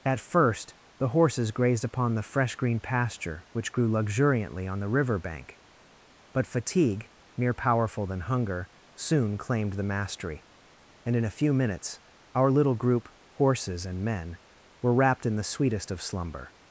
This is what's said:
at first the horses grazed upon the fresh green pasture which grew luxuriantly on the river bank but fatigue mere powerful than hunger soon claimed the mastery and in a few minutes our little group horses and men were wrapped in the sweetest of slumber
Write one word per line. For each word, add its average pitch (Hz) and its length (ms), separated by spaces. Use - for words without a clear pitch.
at 131 160
first - 540
the 135 120
horses 127 420
grazed 123 320
upon 120 320
the 107 80
fresh 127 320
green 117 240
pasture 110 720
which 117 200
grew 120 180
luxuriantly 107 760
on 95 120
the 101 100
river 123 300
bank 80 400
but 131 140
fatigue 120 640
mere 123 160
powerful 117 540
than 92 140
hunger 98 480
soon 113 420
claimed 107 360
the 98 100
mastery 98 600
and 120 100
in 117 100
a 104 120
few 147 160
minutes 127 460
our 131 180
little 139 240
group 123 340
horses 98 540
and 92 200
men 85 320
were 123 120
wrapped 131 320
in 113 100
the 107 80
sweetest 113 480
of 90 100
slumber 80 540